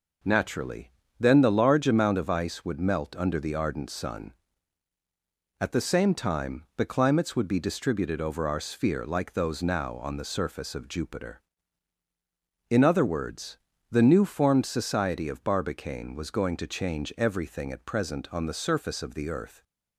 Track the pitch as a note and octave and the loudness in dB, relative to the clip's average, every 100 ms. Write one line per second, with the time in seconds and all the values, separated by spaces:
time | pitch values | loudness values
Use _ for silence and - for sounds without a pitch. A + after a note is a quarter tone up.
0 | _ _ G2 G#2+ - - C2 A#1 - _ | _ _ 0 2 0 -6 -8 -10 -14 _
1 | _ _ A#2+ C#3 B2+ G2+ B2 D3+ C#3+ A2+ | _ _ 6 8 8 6 4 4 4 4
2 | G#2+ F#2+ F2 E2+ E2+ - F2 D2+ F#2+ F2+ | 4 2 0 -2 -2 -6 -6 -2 0 0
3 | C#2+ F2+ F2+ D#2+ D#2 D2+ D#2 D2 C2+ - | -4 -2 0 0 -2 -2 -2 -4 -8 -8
4 | D2 A1 G#1+ - _ _ _ _ _ _ | -8 -8 -14 -18 _ _ _ _ _ _
5 | _ _ _ _ _ _ G2 C3 - F3+ | _ _ _ _ _ _ -2 -2 2 2
6 | G3+ F3+ G#2 D#2 C2+ C2 - - A2 - | 2 2 -2 -2 -4 -8 -12 -6 -4 2
7 | C3 D3+ D#3+ - F#2 F#2+ F#2 - C#3 G#2 | 4 4 0 -4 -2 -2 -2 -2 -2 -2
8 | D#2+ D#2 D#2+ D#2 D#2 D2+ - - A2 C#2 | -2 -2 -4 -2 -4 -4 -6 -2 -2 -2
9 | A#1+ F2 F2+ - E2 D#2 F2 F2+ C2 A#1+ | -4 -4 -4 -4 -4 -2 -2 -2 -4 -8
10 | C2+ C#2+ C#2 - E2+ - D2 D2 C2 F2+ | -8 -8 -6 -4 -4 -6 -10 -10 -8 -6
11 | D#2 - A#1 - _ _ _ _ _ _ | -6 -8 -12 -16 _ _ _ _ _ _
12 | _ _ _ _ _ _ _ A#2+ C#3+ F3 | _ _ _ _ _ _ _ 6 6 4
13 | A#2+ D#2 A#1+ - - - _ _ _ A#2 | 2 0 -4 -10 -16 -18 _ _ _ 6
14 | A#2+ F#3 G3+ - C#3+ C3+ - B2 - A2+ | 8 8 6 2 4 4 2 -4 -2 -2
15 | G2 E2 D2+ C2 - G2 D2+ C#2+ D#2 B1+ | -2 -2 -4 -4 0 0 -2 -6 -8 -8
16 | B1 C2 D#2+ A2 F#2+ D#2+ D#2+ - F#2+ D#2 | -10 -10 -6 -2 0 -2 -6 -4 -4 -2
17 | D2 - A2+ F#2+ E2 - C#2 C2 - A2 | -6 -2 -2 -2 -6 -6 -8 -8 -6 -4
18 | F2+ C#2+ - E2+ D#2+ D2+ - D#3+ - - | -4 -6 -6 -6 -4 -4 -2 -2 -4 -8
19 | C#2+ D#2 D2+ D2 A1 - _ _ _ | -8 -8 -6 -6 -10 -18 _ _ _